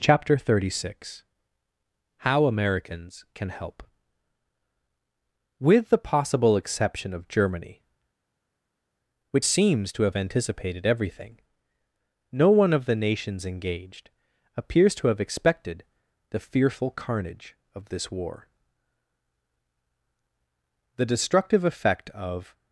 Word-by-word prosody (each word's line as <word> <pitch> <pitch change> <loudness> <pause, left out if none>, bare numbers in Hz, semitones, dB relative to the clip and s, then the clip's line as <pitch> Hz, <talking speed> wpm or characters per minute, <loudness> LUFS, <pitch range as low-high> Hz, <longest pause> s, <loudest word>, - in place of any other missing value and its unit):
CHAPTER 150 -1 +4
thirty 100 -6 -1
six - - -15 0.9
HOW 145 +3 +3
AMERICANS 95 -6 -3
CAN - - -7
HELP - - -13 1.8
With 220 - +5
the 230 - +6
possible 140 - +2
exception 95 0 -3
of 85 0 -11
Germany, 95 -5 -2 1.5
which 135 - +1
seems 165 - +3
to 110 - -1
have 100 -1 0
anticipated 95 -3 -4
everything, 110 -1 -3 0.9
no 150 +9 +5
one 205 -4 +6
of 145 -5 +1
the 120 -2 +1
nations 105 -3 -3
engaged 90 0 -9 0.5
appears 185 +4 +3
to 130 - -1
have 110 -3 +1
expected 165 - -1 0.5
the - - -5
fearful 130 -1 -1
carnage 105 -10 -8 0.2
of 100 +1 -16
this 90 - -6
war. 90 -2 -10 2.5
The 125 - 0
destructive 185 - +2
effect 170 - -1
of 90 -3 -10
110 Hz, 105 wpm, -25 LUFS, 95-145 Hz, 2.5 s, the